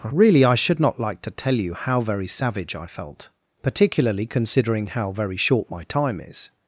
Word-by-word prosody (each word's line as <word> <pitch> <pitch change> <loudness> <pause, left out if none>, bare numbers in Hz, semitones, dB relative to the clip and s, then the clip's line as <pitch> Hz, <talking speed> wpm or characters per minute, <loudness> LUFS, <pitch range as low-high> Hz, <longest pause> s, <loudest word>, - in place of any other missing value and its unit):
really 155 - +5
I 125 -1 +5
should 170 +7 +3
not 145 -4 +1
like 110 -3 -5
to - - -8
tell 130 -1 -2
you 95 -7 -3
how 125 +7 -2
very 100 -4 -4
savage 100 - -2
I - - -11
felt, 75 - -14 0.3
particularly 120 - +1
considering 115 -2 +1
how 100 -2 -5
very 95 -2 -5
short - - +2
my 85 -1 -11
time 135 - -2
is.' - - -6
115 Hz, 190 wpm, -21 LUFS, 100-130 Hz, 0.3 s, really